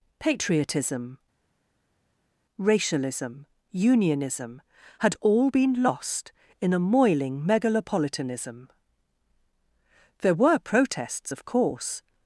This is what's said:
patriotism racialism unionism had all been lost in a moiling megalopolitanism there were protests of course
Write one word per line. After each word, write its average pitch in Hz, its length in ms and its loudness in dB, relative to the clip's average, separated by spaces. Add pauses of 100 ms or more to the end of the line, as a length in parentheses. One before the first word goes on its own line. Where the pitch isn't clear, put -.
(180)
patriotism 143 1000 -2 (1400)
racialism 143 880 -2 (240)
unionism 151 880 0 (380)
had 220 220 2
all 233 300 4
been 262 340 2
lost - 500 -4 (280)
in 185 120 2
a 180 60 2
moiling 170 680 2
megalopolitanism 147 1200 -2 (1500)
there 185 160 2
were 269 240 4
protests - 760 -2
of - 160 -10
course - 560 -4 (240)